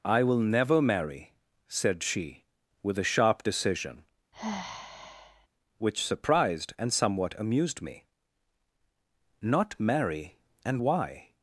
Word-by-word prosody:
"I 115 +4 +4
will 125 -1 +3
never 125 +8 +4
marry," 90 - -1 0.3
said - - 0
she, - - -3 0.4
with 100 0 -3
a 95 - +1
sharp 110 -1 +4
decision, 60 - -2 1.7
which - - 0
surprised 80 -4 +1
and 120 +2 -3
somewhat 95 -7 +1
amused 130 +8 0
me. - - -12 1.4
"Not - - +1
marry 75 0 -1 0.3
and 130 0 -1
why?" 90 - -2
110 Hz, 105 wpm, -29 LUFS, 90-125 Hz, 1.7 s, I